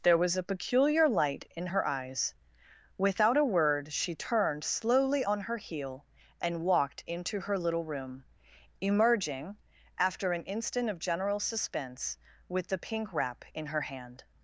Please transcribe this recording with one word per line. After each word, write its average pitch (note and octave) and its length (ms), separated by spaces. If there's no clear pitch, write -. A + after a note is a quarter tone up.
There F3 140
was F3 180
a F#3 60
peculiar C#4+ 680
light D#3 480
in F3 120
her F3+ 200
eyes. C3 480
Without G#3+ 400
a D4 80
word D3+ 480
she - 240
turned E3 480
slowly C4+ 600
on G#3 160
her G#3+ 180
heel C#3 480
and E3+ 240
walked E3 440
into F3 320
her G3 180
little E3+ 260
room, C3+ 400
emerging, G3+ 800
after F3+ 360
an E3+ 100
instant A3+ 440
of F3+ 120
general F#3+ 400
suspense, C#3+ 760
with F3+ 200
the F#3+ 100
pink A3 340
wrap C3 420
in D#3 140
her D3 160
hand. B2+ 420